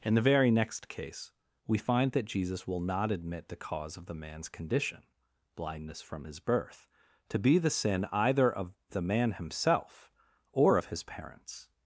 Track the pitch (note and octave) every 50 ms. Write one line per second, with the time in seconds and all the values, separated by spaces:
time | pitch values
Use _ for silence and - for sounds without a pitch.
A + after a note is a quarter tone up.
0 | - G#2+ A2 A#2 A#2 C3 C#3 C#3 C3+ B2 A2+ A2+ A2 - - - - _ - -
1 | - C#2 - - - - _ _ _ _ _ _ _ - A2 G#2+ - - A#2+ B2
2 | C3+ C3+ - C#3 A2 G#2+ - G2 F#2 F2+ F#2 F#2 - - F#2 F2+ F2 F#2 F#2 F#2+
3 | G#2 A2 G#2 E2+ E2+ E2+ E2+ E2 - - F2 - - - E2+ D#2 D2+ D#2 D#2+ F#2
4 | E2+ - E2+ D#2 D2+ D#2 D#2 D#2+ D#2+ - - - E2+ D#2+ A#2 C#3 - - - -
5 | _ _ _ _ _ _ _ _ _ _ _ - E2+ D#2 D#2+ D#2 D#2 D#2 D#2 -
6 | - - - D2+ C#2 D#2 D2+ - _ - A#2+ A#2+ - - - - _ _ _ _
7 | _ _ _ _ _ _ - A2 G2+ C3 D3+ F3+ E3 D#3 - - - G#2+ G2 F#2
8 | F#2+ - - G#2 G#2+ B2 C3+ C#3 C3 A#2+ - G2+ F#2+ F#2 - _ _ _ - G2
9 | F2 F2 G#2 A#2 B2 A#2 F#2 - F2 D#2 - - - D#3+ E3+ - - - - -
10 | - _ _ _ _ _ _ _ _ _ _ C3+ C#3+ E3 A#2+ F2+ - - F2 E2
11 | - - - - D#2 C2+ - - _ - - - - _ _ _ _